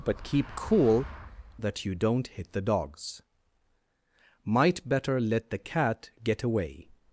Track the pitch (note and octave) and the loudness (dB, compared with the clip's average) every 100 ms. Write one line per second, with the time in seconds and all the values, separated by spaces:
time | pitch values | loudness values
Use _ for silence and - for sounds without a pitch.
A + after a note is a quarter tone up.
0 | - G#2 - C#3+ C#3 - - A3 B2 A2+ | -2 -4 0 0 0 -6 2 4 6 4
1 | C#3 - - - - - G#2 - G2 F2+ | 2 -10 -16 -18 -18 -6 -6 -4 -6 0
2 | A2 B2 B2+ - E2+ G2+ G2 G2+ C#2+ - | 2 2 -2 -10 -6 -4 0 0 -2 -10
3 | - - _ _ _ _ _ _ _ _ | -16 -16 _ _ _ _ _ _ _ _
4 | _ _ _ _ G#2+ A#2 D#3+ F3+ B2+ C3+ | _ _ _ _ 0 4 4 2 -2 -2
5 | - C3 A2+ A2+ - G2+ - E3+ B2+ A2+ | 0 0 2 0 -2 -10 -4 0 0 -2
6 | - _ A2 G#2+ A#2+ A2+ D#2+ C#2 - - | -10 _ -4 -2 0 0 -2 -10 -20 -20
7 | _ | _